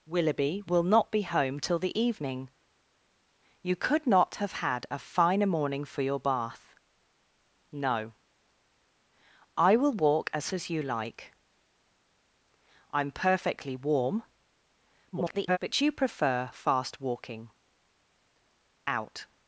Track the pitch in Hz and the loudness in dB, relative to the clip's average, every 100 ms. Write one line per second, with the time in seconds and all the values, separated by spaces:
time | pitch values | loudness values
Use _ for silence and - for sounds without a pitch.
0 | - 175 156 143 143 196 185 175 175 220 | -2 0 0 2 -2 -2 0 0 4 4
1 | - 214 190 165 135 143 - 170 180 - | 4 -2 0 0 0 -2 -2 -2 0 0
2 | 240 220 139 131 131 _ _ _ _ _ | -2 -2 -6 -6 -10 _ _ _ _ _
3 | _ _ _ _ _ _ 180 180 - 302 | _ _ _ _ _ _ -4 -2 2 2
4 | 262 190 - - 202 - 160 123 - 139 | 4 4 4 -2 -6 -4 -2 -2 -4 -10
5 | - - 170 190 202 165 139 139 143 - | -4 2 2 4 2 2 0 -2 -6 -4
6 | 135 139 139 127 117 - - _ _ _ | -2 -2 -2 -2 -4 -10 -20 _ _ _
7 | _ _ _ _ _ _ _ 147 135 117 | _ _ _ _ _ _ _ -4 0 0
8 | 110 _ _ _ _ _ _ _ _ _ | -4 _ _ _ _ _ _ _ _ _
9 | _ _ _ _ _ - 175 226 285 226 | _ _ _ _ _ 2 6 6 4 4
10 | 151 151 - 151 - 185 - 165 139 117 | 4 4 0 -6 -4 -6 -4 -4 -2 -4
11 | 110 - - _ _ _ _ _ _ _ | -6 -10 -20 _ _ _ _ _ _ _
12 | _ _ _ _ _ _ _ _ _ 147 | _ _ _ _ _ _ _ _ _ -2
13 | 143 - 185 185 175 - 139 131 139 143 | -2 0 2 2 0 -6 -8 -6 0 2
14 | 123 208 - _ _ _ _ _ _ _ | 2 -2 -6 _ _ _ _ _ _ _
15 | _ 175 170 202 185 180 - - 294 294 | _ -4 -4 -4 -2 -2 -2 0 -2 0
16 | 262 - 143 123 127 - - 131 127 - | -4 0 0 0 -4 -4 0 0 -2 -8
17 | 135 120 - 110 113 _ _ _ _ _ | -6 -6 -8 -14 -14 _ _ _ _ _
18 | _ _ _ _ _ _ _ _ - 120 | _ _ _ _ _ _ _ _ -4 -4
19 | 110 - - _ | -6 -14 -20 _